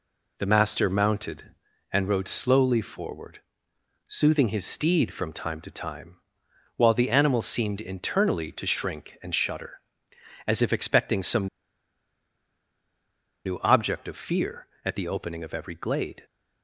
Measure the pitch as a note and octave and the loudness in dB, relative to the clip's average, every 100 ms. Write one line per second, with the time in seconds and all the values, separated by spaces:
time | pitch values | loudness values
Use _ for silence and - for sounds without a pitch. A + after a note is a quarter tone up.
0 | _ _ _ _ G2 G#2+ G#2+ - G2+ G2 | _ _ _ _ 4 4 4 2 2 2
1 | G#2 G#2+ - D#2 - _ _ _ _ G2 | 2 0 -4 -8 -14 _ _ _ _ -2
2 | F#2+ G2 F#2+ - B2 C3+ C3 A#2 G#2 - | 2 0 0 -2 4 4 4 0 -2 -8
3 | E2 D2+ D#2+ - _ _ _ _ _ _ | -10 -8 -14 -18 _ _ _ _ _ _
4 | _ - D3 D3 A2+ G2+ - - D#3+ F3+ | _ 2 4 4 2 0 -4 -2 0 2
5 | A2+ - E2 - E2+ D#2+ E2 - D#2+ D2+ | 0 -2 -6 -4 -6 -6 -10 -8 -8 -8
6 | - - _ _ _ _ _ - A#2 A2+ | -14 -20 _ _ _ _ _ 2 4 4
7 | A#2+ B2+ D3 B2 - - G#2+ G2+ F#2+ F#2+ | 2 4 4 2 0 -2 -2 -4 -6 -6
8 | - F#3+ G#3 F2+ D#2 - F#2+ - F#2+ D#2 | -2 0 2 0 -4 -6 -4 -2 -4 -6
9 | - - F#2 - - D#2 - - _ _ | -12 -14 -6 -2 -2 -4 -10 -16 _ _
10 | _ - - - - A2 A#2 A2+ - B2 | _ -20 -20 -8 -2 2 2 2 4 2
11 | - G2+ F#2 A2 G2 _ _ _ _ _ | 4 0 2 0 0 _ _ _ _ _
12 | _ _ _ _ _ _ _ _ _ _ | _ _ _ _ _ _ _ _ _ _
13 | _ _ _ _ F#2+ F#2 G#2 A#2+ G#2+ F2 | _ _ _ _ -6 -2 4 4 4 -6
14 | - - - F3+ D2+ - - _ - - | -8 -12 -4 -2 -2 -6 -18 _ -6 -4
15 | E2+ F#2+ - E2 E2 E2 E2+ E2+ A2 C#3+ | -4 -4 -4 -8 -6 -8 -8 -8 -4 -2
16 | D#2+ - - _ _ _ | -4 -8 -20 _ _ _